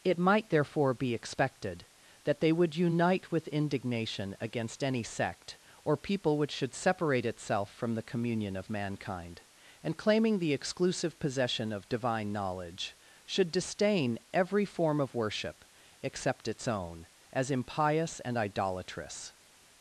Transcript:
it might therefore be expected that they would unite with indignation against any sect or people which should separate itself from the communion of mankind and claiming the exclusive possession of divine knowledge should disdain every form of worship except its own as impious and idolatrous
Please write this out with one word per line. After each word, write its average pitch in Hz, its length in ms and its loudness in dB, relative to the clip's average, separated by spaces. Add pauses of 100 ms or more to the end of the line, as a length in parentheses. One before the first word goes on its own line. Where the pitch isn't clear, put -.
it 180 140 4
might 190 320 4
therefore 143 460 4
be 123 180 0
expected 104 720 -2 (380)
that 147 160 0
they 160 120 4
would 165 240 4
unite 170 560 4
with 165 180 0
indignation 120 880 -2
against 113 440 -4
any 131 200 0
sect - 560 -6 (260)
or 151 100 4
people 160 440 0
which 147 120 0
should - 220 -4
separate 147 520 2
itself 107 460 -2
from 117 220 -4
the 110 100 -2
communion 113 520 -2
of 95 140 -8
mankind 98 720 -6 (420)
and 160 140 -4
claiming 220 420 2
the 160 140 2
exclusive 175 680 -2
possession 123 520 0
of 101 180 -8
divine 113 420 -2
knowledge 92 640 -6 (320)
should 180 240 2
disdain 175 680 2 (160)
every 190 320 2
form 151 340 0
of 131 140 0
worship 107 520 -4 (360)
except - 460 -2
its - 200 -4
own 85 400 -4 (240)
as 131 200 0
impious 151 680 0
and 120 160 -2
idolatrous 95 960 -4 (480)